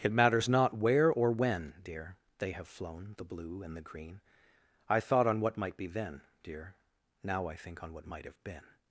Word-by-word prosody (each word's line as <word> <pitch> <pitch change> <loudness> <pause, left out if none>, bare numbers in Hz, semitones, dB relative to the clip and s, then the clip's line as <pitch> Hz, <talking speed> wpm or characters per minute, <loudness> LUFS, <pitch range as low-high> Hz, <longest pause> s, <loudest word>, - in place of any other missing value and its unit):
It 105 - +1
matters 115 0 +5
not 130 -2 +4
where 130 +9 +5
or 120 -4 +2
when, 115 -10 -1
dear, 85 +1 -12 0.2
They 95 - -4
have 90 +1 -12
flown, 90 +3 -13
the - - -11
blue 85 +1 -11
and 80 -3 -12
the - - -12
green, 80 +5 -15 0.7
I 110 - +4
thought 125 +1 +3
on 110 -1 +1
what 110 0 -1
might 95 -3 -6
be 95 - -8
then, 90 -5 -8 0.2
dear, 80 +4 -14 0.5
Now 95 -1 -3
I 80 - -10
think 90 0 -15
on 80 -2 -12
what - - -16
might - - -12
have - - -17
been. - - -13
95 Hz, 210 wpm, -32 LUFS, 85-115 Hz, 0.7 s, matters